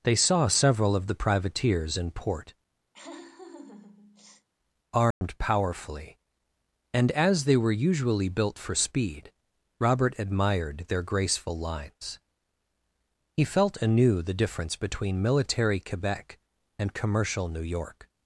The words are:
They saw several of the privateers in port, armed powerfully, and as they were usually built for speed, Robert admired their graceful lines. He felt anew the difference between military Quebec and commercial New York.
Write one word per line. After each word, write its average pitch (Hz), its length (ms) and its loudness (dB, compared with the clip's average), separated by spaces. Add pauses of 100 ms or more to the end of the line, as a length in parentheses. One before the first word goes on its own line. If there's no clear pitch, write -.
They 117 120 4
saw 165 320 4
several 107 480 4
of 95 100 0
the 92 100 -2
privateers 92 800 0
in 87 160 -2
port, - 440 -6 (2250)
armed 113 460 0
powerfully, 85 800 -2 (760)
and 123 180 4
as 160 340 2
they 139 100 6
were 113 160 2
usually 120 560 0
built 104 300 -2
for - 180 -8
speed, - 560 -4 (480)
Robert 127 380 2
admired 98 720 0
their 90 120 0
graceful 90 560 -2
lines. 80 640 -8 (1160)
He 151 80 4
felt 196 360 0
anew 113 400 4
the 92 120 -4
difference 90 420 -4
between 95 460 -4
military 113 580 2
Quebec - 580 -6 (400)
and 101 140 -2
commercial 101 560 -2
New 80 160 -6
York. 85 460 -8 (160)